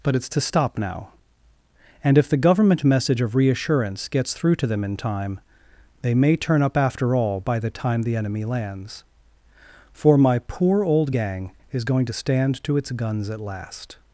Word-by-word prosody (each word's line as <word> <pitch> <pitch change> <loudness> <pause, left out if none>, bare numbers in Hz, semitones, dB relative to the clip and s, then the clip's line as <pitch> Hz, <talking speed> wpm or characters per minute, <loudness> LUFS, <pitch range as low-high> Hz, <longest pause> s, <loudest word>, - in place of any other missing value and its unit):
But 140 -3 +1
it's 130 0 -3
to 150 -1 -1
stop 145 -1 0
now; 100 -4 -6 0.9
and 140 0 +5
if 150 -2 +6
the 150 - +1
government 180 +2 +4
message 135 -2 +3
of 120 -1 -2
reassurance 130 -5 +1
gets 130 -3 -2
through 170 0 +1
to 135 - -2
them 105 -3 -3
in 100 0 -5
time, 100 -3 -6 0.6
they 120 -1 0
may 145 +6 +4
turn 155 -4 +1
up 140 - -1
after 130 -2 +1
all 105 -6 0
by 115 +5 -2
the 115 0 -4
time 115 +1 -3
the 115 0 -2
enemy 110 0 -4
lands. 105 -4 -7 0.9
For 150 -1 +5
my 130 -3 +5
poor 185 +10 0
old 155 -4 +1
gang 95 -7 -4 0.2
is 130 -4 -4
going 130 0 +1
to 115 - -6
stand 135 0 -1
to 145 -1 0
its 140 -2 -3
guns 110 -4 -5
at 110 0 -7
last. 100 -3 -12
125 Hz, 185 wpm, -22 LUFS, 110-140 Hz, 0.9 s, if